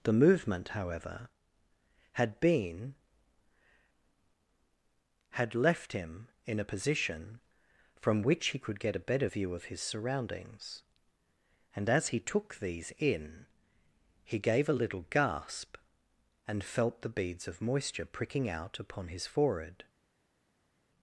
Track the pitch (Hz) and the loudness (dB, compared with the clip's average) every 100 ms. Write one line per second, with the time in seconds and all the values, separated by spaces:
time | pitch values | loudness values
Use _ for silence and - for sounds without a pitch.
0 | - 110 156 190 - 90 - 107 90 82 | 6 8 10 8 2 -2 -2 -4 -2 -4
1 | 85 87 120 _ _ _ _ _ _ _ | -6 -10 -14 _ _ _ _ _ _ _
2 | _ - 117 104 165 156 92 82 123 135 | _ 0 0 4 4 6 2 -6 -10 -12
3 | _ _ _ _ _ _ _ _ _ _ | _ _ _ _ _ _ _ _ _ _
4 | _ _ _ _ _ _ _ _ _ _ | _ _ _ _ _ _ _ _ _ _
5 | _ _ _ - 117 117 151 170 - 101 | _ _ _ -2 0 4 4 4 -2 -6
6 | 82 82 113 _ - 107 101 101 135 151 | -6 -12 -16 _ -4 -2 -2 -2 0 0
7 | - 80 90 113 _ _ _ _ _ _ | -2 -4 -12 -16 _ _ _ _ _ _
8 | - 107 110 165 - 139 - 101 110 98 | 0 2 2 2 0 -4 -6 -4 -2 -2
9 | - 131 110 107 95 85 - 92 - 110 | -2 0 0 0 -2 -4 -8 -8 -6 -4
10 | 117 135 117 92 95 107 - - _ _ | -2 -2 -4 -8 -10 -16 -16 -16 _ _
11 | _ _ _ _ _ _ _ - 101 139 | _ _ _ _ _ _ _ -4 2 4
12 | - 120 - 208 - - 95 85 80 - | 2 -2 0 -2 -2 -6 -6 -6 -10 -2
13 | 151 87 76 85 120 _ _ _ _ _ | 0 0 -4 -14 -20 _ _ _ _ _
14 | _ _ - 110 113 117 147 131 113 95 | _ _ -6 0 2 4 2 2 0 -2
15 | 80 147 135 73 - - - - _ _ | 0 2 2 0 -6 -12 -12 -18 _ _
16 | _ _ _ _ - 104 95 - 117 - | _ _ _ _ -6 -4 -2 0 0 0
17 | 120 113 92 87 - 82 110 139 - - | -6 -4 -4 -4 -10 -6 -2 -2 -2 -8
18 | 85 - 117 139 120 82 90 - 104 - | -10 -6 -4 -2 -2 -4 -6 -10 -10 -8
19 | 90 90 - - 147 90 80 90 - _ | -8 -8 -4 2 2 2 -6 -14 -20 _
20 | _ _ _ _ _ _ _ _ _ _ | _ _ _ _ _ _ _ _ _ _